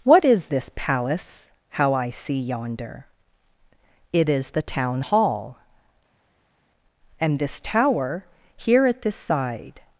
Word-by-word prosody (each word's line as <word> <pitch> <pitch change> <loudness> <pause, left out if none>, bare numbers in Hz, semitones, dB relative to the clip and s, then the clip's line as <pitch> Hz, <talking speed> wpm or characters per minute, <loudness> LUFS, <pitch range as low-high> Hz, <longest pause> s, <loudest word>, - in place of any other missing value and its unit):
What 310 +7 +8
is 230 - +4
this 135 -4 -3
palace 135 +5 -3 0.2
how 140 -2 +1
I 125 -2 -2
see 135 +3 -3
yonder? 120 -2 -7 1.1
It 165 -2 +2
is 135 -2 0
the 155 - -2
town 130 -2 -3
hall. 210 +11 0 1.6
And 155 -3 +1
this 145 0 +2
tower 215 - 0 0.3
here 250 +3 +4
at 250 0 0
this 215 -3 0
side? 130 -7 -1
145 Hz, 120 wpm, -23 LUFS, 130-215 Hz, 1.6 s, What